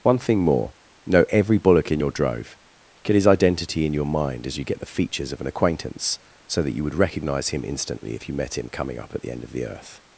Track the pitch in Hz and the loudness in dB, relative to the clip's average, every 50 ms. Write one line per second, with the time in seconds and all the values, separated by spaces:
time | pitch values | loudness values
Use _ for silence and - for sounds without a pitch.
0 | _ 127 127 123 - - 113 101 90 80 69 62 55 55 - _ _ _ _ _ | _ 4 2 4 2 0 2 2 4 2 2 2 0 -6 -10 _ _ _ _ _
1 | _ - 92 90 - - - 107 98 104 110 98 - 95 90 80 71 - 78 76 | _ 4 4 4 4 6 4 2 4 4 2 4 6 6 6 6 4 2 -2 0
2 | 73 69 69 - 71 65 58 58 55 - - _ _ _ _ _ _ _ _ _ | 0 -2 0 0 0 0 -2 -4 -10 -14 -18 _ _ _ _ _ _ _ _ _
3 | _ - 104 101 95 101 98 92 98 90 90 87 87 - - 82 78 76 76 73 | _ 2 2 6 6 6 6 8 6 4 4 2 -4 -4 -2 -2 0 0 0 -2
4 | 73 71 76 78 76 69 64 60 58 67 65 71 67 - - - - - - - | -2 0 0 0 -2 -2 -4 -6 -8 -8 -8 -6 -6 -6 -6 -6 -8 -8 -2 -2
5 | 92 - - - 71 65 67 - 65 67 - - 98 87 82 - - - - - | -2 -2 -2 -8 -6 -8 -8 -8 -8 -8 -2 0 0 0 0 -2 -6 -12 -10 -8
6 | - - - - _ _ _ _ _ - - 87 80 69 53 62 76 73 67 80 | -6 -6 -6 -8 _ _ _ _ _ -6 -4 -2 -2 -2 -2 -2 -4 -4 2 2
7 | 98 87 - 78 76 76 69 69 67 - - 71 60 - 71 - - - 58 55 | 0 2 0 -6 -4 -2 -4 -2 -4 -4 -4 -4 -4 -6 -6 -6 -6 -8 -8 -8
8 | 52 55 57 62 - - 69 69 67 64 - 71 60 60 - - 69 67 62 58 | -8 -8 -8 -8 -8 -8 -6 -6 -6 -6 -6 -8 -8 -8 -8 -6 -6 -6 -6 -10
9 | 55 - - - - - 60 62 60 57 58 64 62 55 50 50 - - - - | -12 -10 -10 -10 -8 -8 -10 -10 -12 -8 -6 -6 -6 -6 -8 -12 -16 -20 -20 -20
10 | _ _ _ | _ _ _